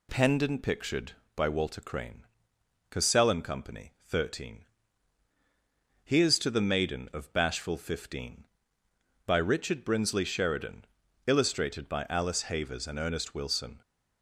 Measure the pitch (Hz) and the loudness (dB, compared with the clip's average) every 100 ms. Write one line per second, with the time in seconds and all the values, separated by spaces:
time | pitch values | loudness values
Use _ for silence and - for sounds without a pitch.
0 | _ - 131 143 143 139 - - - 69 | _ 2 4 4 2 0 -2 -4 -2 -6
1 | 62 - _ - 76 76 78 - - 71 | -6 -16 _ -2 0 2 -2 -4 -8 -8
2 | 60 58 - _ _ _ _ _ _ - | -8 -14 -20 _ _ _ _ _ _ -2
3 | - 120 117 87 78 69 - 55 50 _ | 4 6 6 4 -2 -8 -8 -14 -14 _
4 | _ 90 73 - 65 55 - _ _ _ | _ 0 0 -6 -12 -16 -20 _ _ _
5 | _ _ _ _ _ _ _ _ _ _ | _ _ _ _ _ _ _ _ _ _
6 | - 143 170 - 143 113 101 95 90 67 | 2 4 6 4 2 2 4 2 2 -2
7 | 64 78 73 87 82 - - 82 - 80 | -8 -10 -2 2 2 0 -4 -6 -4 -6
8 | - 71 62 - - _ _ _ _ _ | -6 -10 -10 -14 -20 _ _ _ _ _
9 | _ _ - 85 87 160 - 170 113 110 | _ _ 2 2 4 0 0 -4 0 0
10 | 104 104 90 - 90 71 55 50 - _ | 2 0 -2 0 0 0 -6 -12 -20 _
11 | _ _ - 143 123 - 73 - 71 73 | _ _ 2 4 4 0 -2 -4 -6 -6
12 | 69 87 87 85 - 80 69 64 - 73 | -2 0 0 -2 -2 -4 -4 -6 -8 -4
13 | 80 82 - 73 71 - 60 67 _ _ | -2 -2 -4 -6 -4 -4 -6 -16 _ _
14 | _ _ | _ _